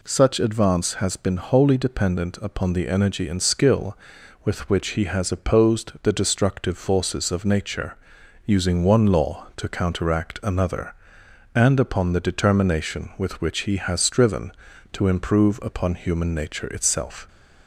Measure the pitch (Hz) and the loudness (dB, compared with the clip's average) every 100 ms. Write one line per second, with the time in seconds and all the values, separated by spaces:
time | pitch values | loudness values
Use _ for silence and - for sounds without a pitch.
0 | - - 135 - 107 110 101 87 90 - | -4 2 4 4 -2 2 2 2 -2 -4
1 | 95 - 95 92 - 131 143 131 127 - | -4 -2 -4 -4 2 4 4 2 0 0
2 | 98 90 87 - 101 - 92 90 67 95 | 0 0 -4 -6 -10 -4 -2 -2 0 0
3 | 101 - 82 90 - - 139 104 98 - | 0 0 -6 -2 -4 2 2 2 -2 -12
4 | - - - - - - - 95 - - | -20 -20 -20 -6 -4 -4 0 0 0 -4
5 | 92 92 90 90 - 113 110 113 - - | -2 -2 -4 -4 2 4 4 2 -6 -2
6 | 107 98 98 - 98 - - 87 - 95 | -2 0 -2 0 -2 -2 -6 -6 0 0
7 | 90 71 - 87 101 101 - - - - | 0 -6 -4 -2 0 0 -2 -8 -10 -14
8 | - - - - - 98 90 87 87 113 | -20 -20 -20 -10 0 2 2 2 4 4
9 | 104 87 73 80 - - - - 90 85 | 6 4 0 -6 -16 -10 -8 -4 -4 -2
10 | 82 80 - - 107 90 92 - - - | -2 -2 -4 -8 -4 -2 -2 -4 -10 -16
11 | - - - - - 120 123 135 123 104 | -20 -20 -20 -20 -4 2 4 4 2 0
12 | 90 87 92 - 104 98 95 80 - - | 0 0 -2 0 2 4 2 0 -4 -10
13 | 80 - 95 - 80 - - 98 - 87 | -12 -6 -6 -4 -4 -4 -4 -4 -2 -2
14 | - - 120 71 57 - - - - - | 0 4 2 2 -10 -16 -20 -20 -18 -2
15 | 98 92 - 104 104 101 - - 90 90 | 0 0 2 4 4 2 -8 -4 -4 -2
16 | 92 85 85 80 78 - - - - - | -4 -2 -2 -4 -6 -8 -10 -4 -4 -4
17 | 60 - - _ _ - | -6 -12 -20 _ _ -20